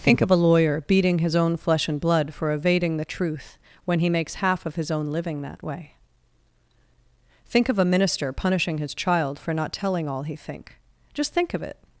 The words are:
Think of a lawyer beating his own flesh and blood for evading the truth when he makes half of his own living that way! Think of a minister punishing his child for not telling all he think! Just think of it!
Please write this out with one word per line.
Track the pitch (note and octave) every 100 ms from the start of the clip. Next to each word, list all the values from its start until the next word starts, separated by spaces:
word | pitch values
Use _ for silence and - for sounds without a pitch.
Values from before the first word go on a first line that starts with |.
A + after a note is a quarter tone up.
Think | - A#3
of | G#3
a |
lawyer | F3+ E3+ E3 D#3+ D3+ -
beating | F#3+ F3+ F3
his | E3+
own | E3+ E3 E3+
flesh | - D#3+ -
and | D3
blood | E3 E3 C#3+
for | - D#3
evading | D3+ F3 F3+ E3 D#3+
the |
truth | D3+ - F3 D3+ - - _ -
when | - F3
he | F3
makes | E3+ D#3+
half | - F#3+ F#3
of | D#3+
his | D#3 D#3
own | D#3 D3
living | D#3 E3+ D3
that | C#3 -
way! | E3 D3 D3 _ _ _ _ _ _ _ _ _ _ _ _ _ _ _ -
Think | A#3+ A#3+
of | G#3
a |
minister | F3+ F3+ F#3+ - C3+
punishing | C3+ F#3 F#3 - D#3
his | D3
child | - - F3 C#3+ C#3+
for | -
not | D#3+ D#3
telling | - G3 F3+ D3+
all | C3+
he | D3
think! | D3+ - C#3 - - _ _ _
Just | - D4
think | - F4
of | E3
it! | E3+ - _ _